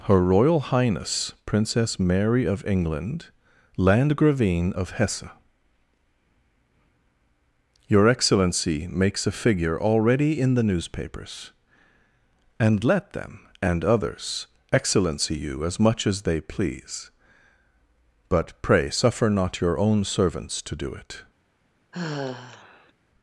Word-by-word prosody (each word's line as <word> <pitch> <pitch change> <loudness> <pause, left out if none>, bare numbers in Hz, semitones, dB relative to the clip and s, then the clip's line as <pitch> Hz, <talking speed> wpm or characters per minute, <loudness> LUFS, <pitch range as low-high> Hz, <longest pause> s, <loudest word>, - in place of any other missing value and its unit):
Her 95 -3 +5
Royal 100 - +4
Highness 125 -3 -1
Princess 115 +2 -1
Mary 100 +7 +2
of 100 -5 -3
England, 85 -7 -3 0.5
Landgravine 110 - +3
of 95 -2 -6
Hesse. - - -2 2.6
Your 105 +1 +6
Excellency 90 - +2
makes 95 +3 -1
a - - +1
figure 85 -9 0
already 120 +8 +2
in 130 0 +2
the 120 -2 +2
newspapers; 90 -6 -6 1.1
and 110 -2 +3
let - - +1
them, - - -13 0.2
and 85 -3 0
others, 115 0 -1 0.2
excellency 80 - +1
you 75 -2 -7
as 85 +5 -4
much 110 +1 +3
as 100 -2 -1
they 85 -5 -1
please, - - -7 1.2
but - - -1
pray 70 - +3
suffer 120 +2 +2
not 95 -3 -1
your 85 0 0
own 105 0 +2
servants 95 - -2
to - - -10
do - - -8
it. - - -16
100 Hz, 105 wpm, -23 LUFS, 90-115 Hz, 2.6 s, Your